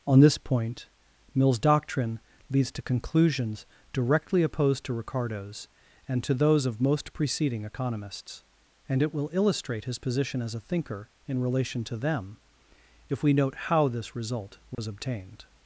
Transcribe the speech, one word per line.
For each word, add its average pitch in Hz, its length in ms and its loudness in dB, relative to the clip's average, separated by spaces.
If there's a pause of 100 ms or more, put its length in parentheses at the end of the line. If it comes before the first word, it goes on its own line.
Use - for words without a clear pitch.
On 135 120 10
this 147 200 8
point 117 480 -4 (480)
Mill's 135 240 4
doctrine 135 600 0 (300)
leads 135 220 2
to - 100 -10
conclusions 131 840 0 (260)
directly 147 480 2
opposed 143 440 0
to 127 80 -6
Ricardo's, 110 760 -6 (400)
and 127 160 -2
to 147 100 0
those 147 320 4
of 113 160 -2
most 139 320 0
preceding 131 500 -2
economists. 107 800 -8 (460)
And 135 140 2
it 151 100 -2
will 147 180 -4
illustrate 175 540 0
his 123 140 -6
position 131 420 -2
as 113 140 -6
a 113 60 -8
thinker, 113 480 -6 (180)
in 131 120 -2
relation 123 440 -2
to 113 140 -6
them, 110 420 -4 (680)
if 139 120 -4
we 147 120 4
note 139 200 2
how 156 340 2
this 117 280 -6
result 113 440 -8 (120)
was 117 160 -8
obtained. 104 580 -8 (200)